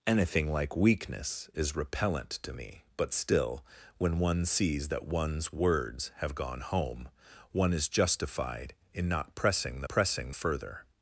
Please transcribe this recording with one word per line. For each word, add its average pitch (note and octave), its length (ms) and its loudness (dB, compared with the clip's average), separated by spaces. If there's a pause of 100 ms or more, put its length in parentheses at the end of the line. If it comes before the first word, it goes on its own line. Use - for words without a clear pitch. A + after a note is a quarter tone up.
Anything F#2 440 4
like D2+ 240 0
weakness F#2 760 2
is D2 220 -2
repellent D2 560 -2 (100)
to C2+ 120 -10
me, G#1+ 280 -14 (140)
but D#2+ 180 0
still, B1+ 520 0 (320)
when E2+ 240 2
one F2 240 4
sees D2+ 420 0
that C#2+ 220 -4
one's D#2 420 -2
words D2+ 680 0
have C#2+ 180 -4
gone C2 260 -6
home, B1+ 480 -2 (420)
one F#2 220 4
is D#2 160 0
justified C2+ 880 0 (180)
in F2 160 -2
not D#2+ 260 -2
pressing C2+ 460 0
the C#2 80 -6
pressing C2+ 460 0
further. C2+ 560 -4 (160)